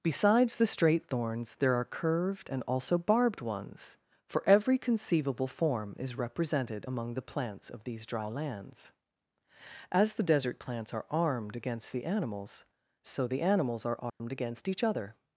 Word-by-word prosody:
Besides 210 - +5
the 230 - +6
straight 165 -5 +3
thorns 115 -2 -3
there 130 -2 +4
are 125 0 0
curved 170 +7 -1
and 130 -2 -3
also 130 +8 +1
barbed 215 +6 +3
ones, 110 -5 -7 0.3
for - - -1
every 210 +6 +7
conceivable 160 - +1
form 125 -7 -1
is 125 -1 -6
represented 130 -4 -2
among 120 -2 -4
the 130 - -3
plants 120 -10 -6
of 120 -3 -13
these 115 -2 -8
dry 110 -2 -4
lands. 120 -4 -7 1.0
As 205 +4 +4
the 220 - -1
desert 145 -8 +3
plants 115 -3 -7
are 110 - -4
armed 130 -9 0
against 120 -2 -6
the 125 -1 -4
animals, 115 - -4 0.4
so 130 - -2
the 130 +4 -2
animals 145 - +2
are 120 0 -1
armed 120 0 -7
against 120 +3 -5
each 190 +4 -1
other. 110 - -1
130 Hz, 160 wpm, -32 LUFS, 115-170 Hz, 1.0 s, every